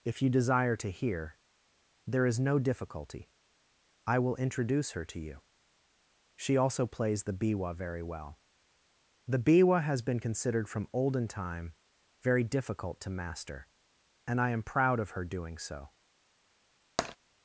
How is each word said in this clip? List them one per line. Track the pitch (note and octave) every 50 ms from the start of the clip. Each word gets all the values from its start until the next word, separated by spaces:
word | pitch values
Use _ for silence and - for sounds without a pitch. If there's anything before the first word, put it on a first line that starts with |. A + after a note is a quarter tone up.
| _
"If | A#2+ A#2 -
you | C3+ C3+
desire | B2 C3 B2 A#2+ C3 B2+ B2+ B2 A2+
to | - - G2+
hear, | F2+ - C#3 A#2+ F#2+ E2 D#2 D#2 - _ _ _ _ _ _ _ _ _ _ _ _ _ _
there | - A#2 C3 B2+
is | B2 A2+ A#2
no | C3 C3+ C#3+
difficulty. | D3 B2 C3 A#2+ - F#2+ - - D#2+ D2 - - C2 - _ _ _ _ _ _ _ _ _ _ _ _ _ _ _ _
I | A2+ A#2+
will | B2+ B2 B2+ A#2+
introduce | - B2+ C3 - - A#2+ A2 C3+ D3 C#3+ -
her | - F2+ D#2+
to | - - E2+
you. | D#2+ D#2 C#2 C2 _ _ _ _ _ _ _ _ _ _ _ _ _ _ _ _ _ _ _
She | - - - C3+
also | C3 B2+ C3+ - - B2+
plays | A2+ - - A#2 A2 G#2+ G#2 -
the | G#2 G2
biwa | F#2+ A2+ A2 G#2+ G2 F#2 F2 E2+
very | F2 F#2+ F2 E2+ E2+
well. | E2+ E2 E2 D#2 D#2 C#2+ D2 _ _ _ _ _ _ _ _ _ _ _ _ _ _ _ _ _ _
The | - B2+
biwa | C3 A2+ D#3 D#3+ F3+ F#3 F3+ F3+ F3
has | D3 D3+ C#3+ B2
been | A2+ - B2 A#2
considered | - A#2+ G#2+ - - B2+ A2 A2+ G#2+ -
from | - A2 G2 -
olden | - B2 C3 C#3 C3 C3 A#2+
time | G#2+ - G#2+ F#2 F2 E2+ E2+ E2+ E2+ - _ _ _ _ _ _ _ _ _
very | - B2+ B2 B2+
difficult | A#2+ A2+ - C3+ B2 - G2+ - - F2+ - _
to | - F#2+
master, | F#2+ F#2 F2 E2+ E2 - - - C#2+ C2 - _ _ _ _ _ _ _ _ _ _ _ _
and | - A#2+ B2
I | B2 B2
am | A#2+ A2+
proud | G#2+ - - C#3 C3 C3 B2+ A#2
of | G#2+ F#2
her | - F#2+ F2+
doing | E2+ G2 F#2 E2+ E2 E2
so." | D#2+ - - D#2 C#2+ C#2+ - _ _ _ _ _ _ _ _ _ _ _ _ _ _ _ _ _ _ _ _ _ - - - - _ _ _ _ _